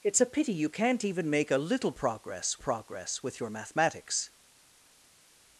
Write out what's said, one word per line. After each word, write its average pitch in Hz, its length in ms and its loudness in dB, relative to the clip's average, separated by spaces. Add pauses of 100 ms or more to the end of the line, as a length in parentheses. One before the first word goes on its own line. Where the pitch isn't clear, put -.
"It's - 160 2
a 254 60 8
pity 285 260 0
you 151 180 0
can't 240 360 0
even 180 240 0
make 147 220 2
a 135 80 4
little 180 320 0
progress 110 680 -4
progress 107 680 -6
with 127 160 -6
your 113 120 -6
mathematics." - 800 -2 (1300)